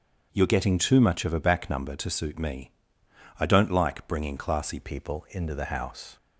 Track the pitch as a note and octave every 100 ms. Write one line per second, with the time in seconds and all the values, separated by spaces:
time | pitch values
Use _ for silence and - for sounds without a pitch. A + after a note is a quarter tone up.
0 | _ _ _ G2 F#2+ G2+ G2+ F2+ - C3+
1 | G#2+ E2 E2+ D#2+ F2 F2 - C2+ C2+ C#2+
2 | E2+ - D#2 D2 D#2 C2+ C2 _ _ _
3 | _ _ - - D#2+ G2 G#2 F#2 D#2 -
4 | - D#2+ D2+ C#2 - D#2 - C#2+ - C#2
5 | - D2+ - F#2+ D#2+ C#2+ C2+ C2 B1 -
6 | - - _